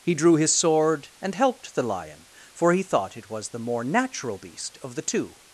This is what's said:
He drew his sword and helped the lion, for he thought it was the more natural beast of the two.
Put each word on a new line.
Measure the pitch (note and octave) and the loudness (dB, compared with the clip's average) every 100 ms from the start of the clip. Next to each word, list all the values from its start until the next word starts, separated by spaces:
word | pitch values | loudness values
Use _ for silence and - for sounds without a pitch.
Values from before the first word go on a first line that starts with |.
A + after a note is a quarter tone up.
He | - | 0
drew | D#3+ E3+ | 4 6
his | D#3 D#3 | 6 4
sword | - E3+ D#3 D#3 D#3 - - | 2 4 4 2 0 -6 -10
and | F#3+ | -8
helped | F#3+ C4+ - - - | 0 0 0 -6 -4
the | |
lion, | B2 F#2+ D#2+ D2+ - - - | -2 -4 -8 -18 -20 -20 -20
for | - E3+ | 2 2
he | F3+ | 4
thought | F#3 C3+ F#2+ A#2 | 2 0 0 -10
it | - | -10
was | A2 G#2 | -10 -8
the | A#2 | -8
more | A#2 A#2+ | -4 -4
natural | B2 G#3+ B3+ - B2 G2 | 0 -2 -2 -6 -8 -8
beast | F#2 D#2 - - | -12 -12 -14 -12
of | C3+ A#2+ | -10 -8
the | |
two. | - G3+ A2+ - - | -4 -4 -4 -10 -20